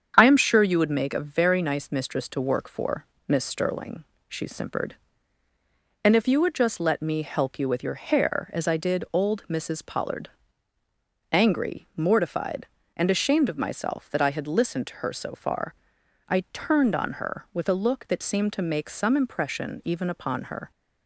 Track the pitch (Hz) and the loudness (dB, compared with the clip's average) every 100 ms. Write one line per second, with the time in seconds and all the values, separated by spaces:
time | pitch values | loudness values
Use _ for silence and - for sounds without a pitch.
0 | _ - 240 285 - 226 202 170 160 143 | _ 8 8 8 6 4 6 4 2 0
1 | 139 - 147 165 175 185 160 143 - - | 0 -2 -2 2 2 2 0 -2 -2 -4
2 | - 135 - 139 131 127 - - - - | -2 -6 -4 -4 0 -2 -2 -6 -4 -4
3 | _ _ - 143 - - - - - - | _ _ 0 0 0 -2 -2 -2 -8 -12
4 | - _ _ - - - - - - - | -16 _ _ -10 -8 -8 -6 -4 -4 -8
5 | _ _ _ _ _ _ _ _ _ _ | _ _ _ _ _ _ _ _ _ _
6 | 208 226 233 277 349 - 233 - 165 156 | 4 4 4 2 2 2 -2 0 -2 -2
7 | 156 156 151 - 135 - 135 127 139 139 | -2 -4 -2 -2 -2 -2 -2 -2 -4 -8
8 | - 294 - - - 175 165 165 180 180 | 0 2 2 -2 -4 -4 -2 0 0 -2
9 | - 180 202 214 - 160 - 160 - - | -2 0 0 -2 -4 -6 -4 -8 -6 -6
10 | - - - _ _ _ _ _ _ _ | -4 -6 -10 _ _ _ _ _ _ _
11 | _ _ _ 175 220 139 - - _ - | _ _ _ 4 4 2 -4 -8 _ -2
12 | 160 220 170 - - - - _ _ - | 2 2 2 -4 -4 -8 -12 _ _ -2
13 | 175 185 - 302 240 147 98 - 50 - | 0 2 2 2 2 0 -4 -4 -6 -6
14 | - 147 143 147 143 175 247 135 117 - | -4 0 2 0 -2 0 0 -2 -8 -6
15 | - - - - - - - _ _ _ | -6 -6 -10 -6 -4 -4 -6 _ _ _
16 | _ _ _ 190 - - - 302 254 170 | _ _ _ -2 -2 -14 0 2 4 2
17 | - - 50 - - 175 165 185 220 269 | -4 -4 -6 -6 -6 -4 0 0 0 -2
18 | - 180 - 202 208 202 170 151 - - | -4 -4 -2 -2 0 -2 -2 -2 -4 -4
19 | 214 277 254 - 143 - - - - 170 | 0 2 0 -2 -4 -4 -8 -6 -4 -2
20 | 180 170 139 127 - - - _ _ _ | -4 -4 -4 -4 -6 -10 -12 _ _ _